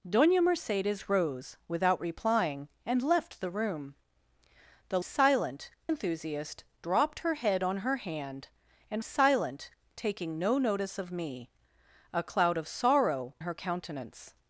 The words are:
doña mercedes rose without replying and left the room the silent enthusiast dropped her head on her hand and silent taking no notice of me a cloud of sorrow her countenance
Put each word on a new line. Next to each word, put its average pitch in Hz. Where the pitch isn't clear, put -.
doña 311
mercedes 208
rose 156
without 180
replying 165
and 247
left 330
the 180
room 170
the 185
silent 254
enthusiast 165
dropped 208
her 330
head 202
on 190
her 247
hand 143
and 220
silent 220
taking 170
no 214
notice 202
of 180
me 147
a 170
cloud 175
of 160
sorrow 180
her 170
countenance 170